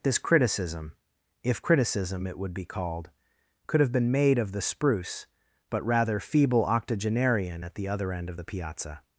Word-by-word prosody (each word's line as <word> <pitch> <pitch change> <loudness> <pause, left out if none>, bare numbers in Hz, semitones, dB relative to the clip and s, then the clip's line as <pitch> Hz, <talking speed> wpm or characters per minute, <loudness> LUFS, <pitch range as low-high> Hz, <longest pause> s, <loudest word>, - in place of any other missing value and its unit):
This 135 -3 +4
criticism, 90 - +1 0.5
if 125 -1 0
criticism 100 - +1
it 90 -1 -7
would 95 -2 -5
be 95 0 -7
called, 85 -3 -6 0.6
could 155 - +3
have 135 -4 +4
been 125 0 +2
made 140 -2 +5
of 105 -4 -2
the 100 - -4
spruce, 110 -6 -1 0.4
but - - -3
rather 115 -3 +2
feeble 135 -6 +3
octogenarian 110 -5 0
at 85 - -10
the 100 -2 -6
other 100 -2 -3
end 90 0 -6
of 85 - -9
the 85 - -10
piazza. 80 -4 -8
100 Hz, 170 wpm, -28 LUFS, 90-120 Hz, 0.6 s, made